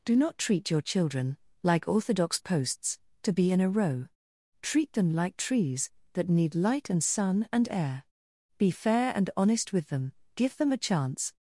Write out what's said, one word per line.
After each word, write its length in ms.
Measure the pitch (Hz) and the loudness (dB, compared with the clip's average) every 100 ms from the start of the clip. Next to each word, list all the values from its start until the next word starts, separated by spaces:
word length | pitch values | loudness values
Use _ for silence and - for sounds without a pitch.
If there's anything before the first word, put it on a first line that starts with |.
Do 120 | - | 2
not 240 | 240 311 - | 2 2 -2
treat 320 | - 180 - | 0 0 0
your 100 | 156 | -2
children 560 | - 196 160 131 127 139 - _ | 0 0 0 0 -4 -6 -16 _
like 260 | 175 170 - | 2 2 2
orthodox 520 | 208 - 190 170 - | -2 0 0 0 -2
posts 580 | - 170 123 - - - - _ | -2 -2 -2 -4 -8 -8 -16 _
to 100 | - | -2
be 200 | 175 180 | 2 2
in 100 | 185 | 2
a 80 | 185 | 2
row. 380 | 208 190 123 127 _ _ _ _ _ | 0 0 -2 -8 _ _ _ _ _
Treat 300 | - 294 302 | -2 0 0
them 200 | - 175 | 0 2
like 240 | 160 180 - | 2 -2 -4
trees 540 | - 262 151 127 - - _ | -2 0 0 -2 -6 -10 _
that 160 | 180 175 | -4 2
need 260 | 170 165 | 4 2
light 340 | 165 196 277 - | 2 0 0 -2
and 140 | 180 | -2
sun 440 | - - 196 190 226 | 0 -2 0 0 0
and 160 | 240 233 | 0 0
air. 360 | 202 143 131 _ _ _ _ _ _ | -2 -4 -6 _ _ _ _ _ _
Be 140 | 196 | 0
fair 420 | - 226 233 254 | 2 0 2 0
and 140 | - 180 - | -2 -2 2
honest 360 | 202 226 - | 2 2 0
with 160 | 190 151 | -4 -2
them; 240 | 139 131 - - | -6 -6 -10 -18
give 220 | - 254 - | -2 -2 0
them 140 | 294 | -2
a 60 | 262 | 0
chance. 560 | - 175 131 143 - _ _ | 0 0 0 -4 -8 _ _